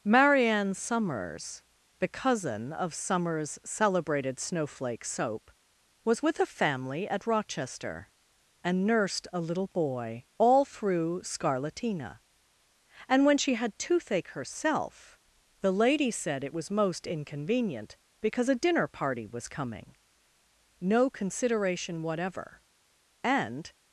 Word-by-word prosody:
Marianne 230 -4 +7
Summers, 190 - -3 0.4
the 185 - +1
cousin 160 - -1
of 180 +1 -3
Summers' 165 -5 -2
Celebrated 150 -10 +1
Snowflake 135 - -4
Soap, - - -4 0.5
was 230 +4 +2
with 325 +4 +2
a 385 - +4
family 140 - -1
at 200 +3 -4
Rochester, 215 - -3 0.5
and 185 +3 +1
nursed 215 -5 +2
a 180 - -3
little 170 +3 -2
boy 125 -9 -3
all 255 +5 +8
through 180 -7 -1
scarlatina, 155 - -3 0.9
and 265 +2 +6
when 290 -1 +8
she 270 -1 +3
had 235 -3 -2
toothache 350 -1 0
herself 310 0 -3 0.4
the 195 -2 +3
lady 250 +8 +4
said 150 -10 -3
it 140 +4 -7
was 165 +1 -6
most 200 -5 +1
inconvenient 150 - -3 0.2
because 240 +4 0
a 275 - +6
dinner 335 +4 +3
party 130 -9 -4
was 120 +4 -9
coming. 125 -9 -9 0.8
No 230 +8 +4
consideration 190 -5 -1
whatever, 170 +3 -5 0.6
and - - 0
185 Hz, 115 wpm, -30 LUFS, 150-230 Hz, 0.9 s, all